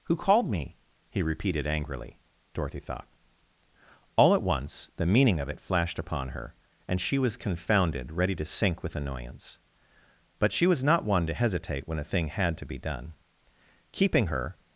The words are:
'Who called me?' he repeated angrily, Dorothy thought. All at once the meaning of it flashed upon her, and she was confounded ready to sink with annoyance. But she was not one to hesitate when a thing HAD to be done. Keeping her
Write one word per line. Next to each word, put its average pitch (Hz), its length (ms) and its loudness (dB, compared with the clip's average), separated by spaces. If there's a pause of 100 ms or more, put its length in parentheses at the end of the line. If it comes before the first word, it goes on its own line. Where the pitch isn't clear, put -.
'Who 160 120 0
called 208 340 2
me?' 85 280 -4 (320)
he 98 120 -2
repeated 78 460 -2
angrily, 69 520 -6 (340)
Dorothy 76 260 -4
thought. - 280 -10 (1080)
All 151 160 8
at 87 100 0
once 73 540 -2
the - 80 2
meaning 104 340 6
of 69 100 -4
it 71 120 -8
flashed 87 380 -2
upon 69 300 -6
her, 62 260 -10 (320)
and 92 120 0
she - 180 0
was 127 200 2
confounded 85 720 0
ready 90 240 0
to - 100 -4
sink - 380 0
with 85 120 -6
annoyance. 67 640 -8 (800)
But 107 120 2
she - 160 2
was 156 160 2
not 156 220 2
one 92 220 2
to 80 60 -2
hesitate 82 540 -2
when 80 120 -2
a 73 40 -4
thing 85 240 0
HAD 85 300 -2
to - 80 -10
be 73 120 -8
done. 71 360 -8 (760)
Keeping 143 360 2
her 65 300 -4 (180)